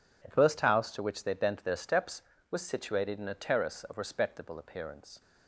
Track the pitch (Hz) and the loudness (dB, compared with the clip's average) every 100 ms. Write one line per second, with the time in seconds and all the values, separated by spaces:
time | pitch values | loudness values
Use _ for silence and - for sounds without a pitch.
0 | _ _ - - 151 - 127 107 113 - | _ _ -2 6 6 6 4 4 2 -4
1 | 104 - - 95 104 101 - 87 - - | -4 -4 -4 0 0 0 -2 -4 0 0
2 | - - _ _ _ 175 - 120 - 101 | 0 -16 _ _ _ -6 -4 -6 -2 0
3 | 101 104 101 101 - 127 80 - - - | 0 -4 -6 -8 0 0 0 -4 -12 -8
4 | 98 - 110 - - 80 - 92 80 71 | -8 -2 -2 -2 -12 -12 -10 -10 -10 -12
5 | - - _ _ | -18 -20 _ _